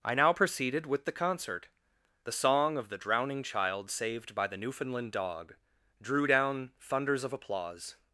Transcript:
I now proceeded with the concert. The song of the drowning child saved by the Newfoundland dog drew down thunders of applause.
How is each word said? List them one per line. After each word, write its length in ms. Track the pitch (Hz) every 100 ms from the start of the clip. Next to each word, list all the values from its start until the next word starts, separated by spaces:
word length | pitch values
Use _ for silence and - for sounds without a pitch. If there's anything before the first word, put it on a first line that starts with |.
I 120 | 110
now 180 | 127 151
proceeded 540 | 170 190 - 127 143 156
with 180 | 139
the 80 | -
concert. 560 | - 175 180 - 87 - _ _ _ _ _
The 80 | -
song 460 | - 135 139 151 147
of 100 | 104
the 100 | 98
drowning 460 | 101 113 135 139
child 460 | 127 107 95 98 98
saved 440 | - 117 113 113
by 140 | 101 98
the 100 | 98
Newfoundland 540 | 117 131 131 123 120
dog 440 | 104 92 82 82 - _ _ _ _
drew 240 | 107 139 143
down 460 | 135 139 139 127 _
thunders 440 | - 135 139 135
of 100 | 131
applause. 640 | 131 - 98 87 87 - - _